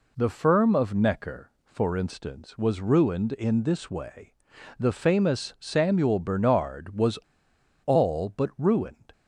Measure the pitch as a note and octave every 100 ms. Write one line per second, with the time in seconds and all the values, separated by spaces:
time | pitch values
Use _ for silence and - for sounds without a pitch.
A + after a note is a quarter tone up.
0 | _ - A#2+ - D#3 F#3 A3+ F3 A2+ G2+
1 | G#2+ - - - - _ _ - F#2+ F2+
2 | F2+ - D2+ C2+ - - A2 F2+ F#2+ D#3
3 | C3+ F2 A2 - A2+ A2+ A#2 F3 - E2+
4 | C2+ - - _ _ - - - B2 -
5 | E3 G3 F#3+ C3 - - - D#3 E3+ G3
6 | C3+ G2+ E2+ F#2+ A#2 A#2 C#2+ C2+ F2 G2
7 | A2+ A2 _ _ _ _ _ _ - C#3+
8 | G2+ D#2 G2+ - C#3+ - E3 A3 E2+ -
9 | - _